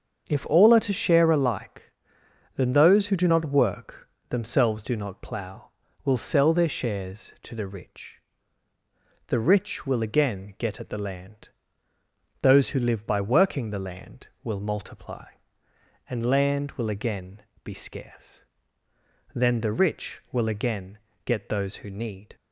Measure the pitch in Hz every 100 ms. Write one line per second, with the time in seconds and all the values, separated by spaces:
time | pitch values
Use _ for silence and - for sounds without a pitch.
0 | _ _ _ 147 - 160 220 226 - 190
1 | - 170 165 151 131 101 - - _ _
2 | _ _ _ _ _ - 127 131 160 202
3 | 196 185 180 165 151 139 110 95 - -
4 | _ _ _ 123 113 147 117 107 - 113
5 | 101 95 - 110 92 98 - _ _ _
6 | - 127 - 143 147 165 165 - 123 101
7 | 92 95 - - - 113 98 98 - -
8 | - - _ _ _ _ _ _ _ _
9 | _ _ _ 120 117 196 - - 135 123
10 | 110 147 143 98 98 - 113 - 113 107
11 | 101 92 92 104 - _ _ _ _ _
12 | _ _ _ _ 135 139 131 139 120 113
13 | - 104 101 139 190 143 113 101 95 90
14 | 92 113 - _ 120 101 104 104 - -
15 | - 95 - _ _ _ _ _ _ _
16 | _ 123 117 139 139 143 143 - 113 104
17 | 117 101 92 95 _ _ - 98 - 95
18 | - - - - _ _ _ _ _ _
19 | _ _ _ 127 123 120 110 113 156 -
20 | - - _ 127 110 104 123 107 92 104
21 | _ _ - 113 _ 104 98 - 104 98
22 | 117 95 104 - _